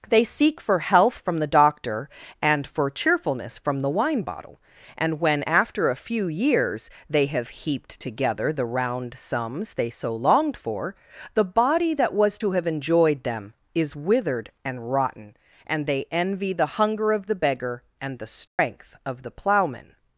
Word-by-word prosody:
They 225 -1 +7
seek 300 +7 +3
for 195 - +2
health 185 +8 +5
from 180 -3 -3
the 155 -1 0
doctor 150 -5 +3 0.3
and 150 -2 +3
for 145 0 -2
cheerfulness 140 - 0
from 140 -2 -2
the 140 - 0
wine 225 - 0
bottle; - - -11 0.4
and 160 -1 -1
when, 150 -3 +2
after 175 +9 +2
a - - -3
few 220 -6 -3
years, 295 - +1 0.2
they 145 -2 +4
have 125 -5 -5
heaped 145 -5 -5
together 130 +4 -2
the 130 -5 -2
round 125 +1 -4
sums 130 - -1
they 115 - -2
so 115 -1 0
longed 275 - +3
for, - - -6 0.4
the 215 -2 +3
body 300 - +2
that 285 - +1
was 210 0 +3
to 205 -4 -1
have 180 -2 0
enjoyed 160 -2 +2
them 110 -4 -6 0.2
is 160 -2 0
withered 145 - 0
and 125 -2 -7
rotten, 125 -6 -2 0.3
and 155 -1 -2
they 140 -2 -1
envy 190 +3 -1
the 160 -4 0
hunger 215 0 +2
of 210 -2 -2
the 215 - 0
beggar 125 -6 -2 0.2
and 135 -2 -6
the 110 - -11
strength - - -3
of 130 -1 -7
the 120 - -11
ploughman. 195 - 0
155 Hz, 170 wpm, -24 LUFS, 130-205 Hz, 0.4 s, They